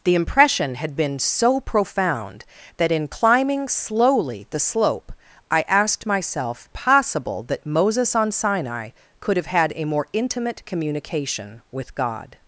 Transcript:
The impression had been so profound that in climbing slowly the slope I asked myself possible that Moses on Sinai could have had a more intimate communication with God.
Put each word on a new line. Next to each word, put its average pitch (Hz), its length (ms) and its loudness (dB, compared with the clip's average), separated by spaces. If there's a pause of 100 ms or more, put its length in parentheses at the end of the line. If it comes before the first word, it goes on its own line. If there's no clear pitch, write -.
The 180 120 4
impression 170 600 4
had 143 200 -6
been 143 240 -2
so 254 400 2
profound 165 840 -2 (340)
that 165 140 2
in 156 160 2
climbing 269 640 2
slowly 214 800 0
the 156 100 -4
slope 165 520 0 (400)
I 160 160 2
asked 208 380 0
myself 170 640 -4
possible 135 760 0
that 123 200 -4
Moses 214 520 0
on 220 160 0
Sinai 131 580 -4 (300)
could 202 160 0
have 170 100 -2
had 165 300 2
a 160 80 -4
more 147 280 -2
intimate 240 540 -4
communication 147 1040 -6
with 131 240 -10
God. 117 420 -6 (120)